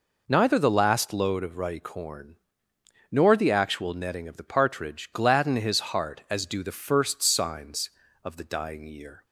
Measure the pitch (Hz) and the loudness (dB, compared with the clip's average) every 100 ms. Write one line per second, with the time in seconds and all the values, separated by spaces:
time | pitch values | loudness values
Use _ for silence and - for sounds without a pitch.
0 | _ _ - 139 254 262 139 104 104 117 | _ _ 0 2 4 4 4 4 4 2
1 | - 101 98 95 90 85 90 82 - - | 0 0 0 0 -4 -6 -6 -6 -10 -12
2 | 80 73 71 85 _ _ _ _ _ _ | -12 -14 -18 -20 _ _ _ _ _ _
3 | _ 123 185 214 170 104 95 - 90 87 | _ 4 6 6 4 4 2 -2 -4 -4
4 | 90 87 82 - - 135 135 - 78 73 | -6 -6 -10 -14 -2 0 0 -2 -10 -10
5 | - - 117 135 143 127 107 104 - 98 | -12 0 4 4 2 0 0 -2 -2 -4
6 | 78 - _ 101 90 101 92 - - 139 | -4 -8 _ -6 -4 -6 -6 -10 0 0
7 | 139 - - - 87 78 73 73 - _ | 2 -2 0 0 -2 -6 -10 -8 -8 _
8 | _ _ 90 82 80 80 78 78 78 76 | _ _ -12 -12 -8 -6 -6 -10 -12 -14
9 | 71 73 _ | -16 -18 _